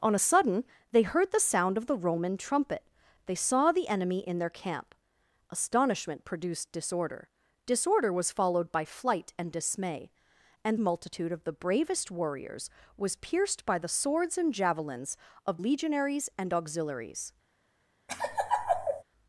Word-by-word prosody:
On 220 -1 +5
a - - +4
sudden 250 - +6 0.3
they 230 -1 +8
heard 350 - +2
the 440 - +4
sound 185 - +4
of 225 - -2
the 285 0 +1
Roman 175 +1 0
trumpet; 285 +5 -1 0.4
they 185 - -3
saw 275 - +5
the 365 -8 0
enemy 185 -2 0
in 175 -2 -4
their 170 0 -1
camp. - - -8 0.5
Astonishment 225 - +1
produced 175 -1 -5
disorder; 165 -2 -4 0.4
disorder 250 - +3
was 180 -1 +1
followed 175 -4 +1
by 160 -1 0
flight 235 -1 -2
and 170 -2 -5
dismay; 165 -1 -3 0.5
and 220 +1 +1
multitude 175 -3 -2
of 175 -2 -6
the 165 - -3
bravest 225 - 0
warriors 165 -6 -5 0.3
was 195 -2 -1
pierced 385 - -1
by 180 - +2
the 175 0 -7
swords 325 - +2
and 335 -4 +2
javelins 160 - -1 0.3
of 195 -3 -2
legionaries 285 - 0
and 185 -2 -4
auxiliaries. 155 -8 -4
185 Hz, 140 wpm, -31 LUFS, 170-275 Hz, 0.5 s, they